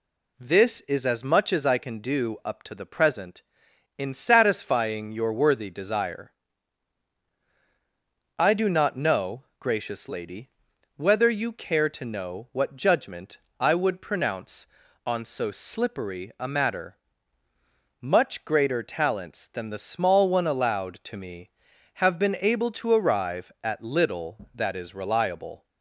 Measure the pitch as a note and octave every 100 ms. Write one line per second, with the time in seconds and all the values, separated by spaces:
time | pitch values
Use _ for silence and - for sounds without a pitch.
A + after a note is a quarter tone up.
0 | _ _ _ _ B2 F3 A#3 - - C#3
1 | B2+ A#2 C3 E3+ G3+ E3+ C3+ B2+ C3 A2
2 | A#2+ C#3+ A#2 G#2+ A2 - - G2 F#2+ -
3 | D#3+ A#2 F2+ - _ _ _ _ _ -
4 | C3+ C3+ - A#3 G#3 - - B2 A2+ A2
5 | G#2+ A2 A2+ A2 D3+ B2 G2+ F2+ F#2+ G#2+
6 | F#2 F2 G2+ _ _ _ _ _ _ _
7 | _ _ _ _ _ _ _ _ _ _
8 | _ _ _ - F3 G#3+ G#3+ E3 D3+ B2+
9 | D3+ B2 F#2 A#2+ _ _ C3 A2 - G2+
10 | - F2+ E2+ F#2 B2 _ _ _ _ -
11 | D#3+ G#3 A#3 G#3+ A#3 A3+ - D#3+ D3+ -
12 | B2 G#2+ F2+ F#2 A#2+ B2+ C3+ C3+ G3+ E3+
13 | - F2 F#2+ - _ _ C3 E3+ F#3 F3+
14 | - G3 B2+ F#2+ - - - _ _ _
15 | - A#2 A2+ - A2 G2+ - - A#3 -
16 | G#2 F#2 F#2+ - B2+ C#3+ C3 G2 F2 _
17 | _ _ _ _ _ _ _ _ _ _
18 | B2+ F#3+ B3+ - - D3+ C#3 B2 A2 -
19 | D3 G#2 F2 - - - A2 G#2 - -
20 | F3+ G3 F#3+ F3+ E3+ C3 A#2+ G#2 F#2 E2+
21 | - G#2 F#2 F2 F2+ _ _ _ _ -
22 | F#3 E3+ G3+ G3 G3+ A#3 A#3+ A3+ A3+ A3+
23 | F3 G#2 F2+ F2+ - _ A2 G#2+ A2+ D3+
24 | D#3 F2+ E2 G#2+ - A#2+ G#2 F#2 F2 F#2+
25 | F#2+ A2+ G#2+ E2+ E2+ E2+ _ _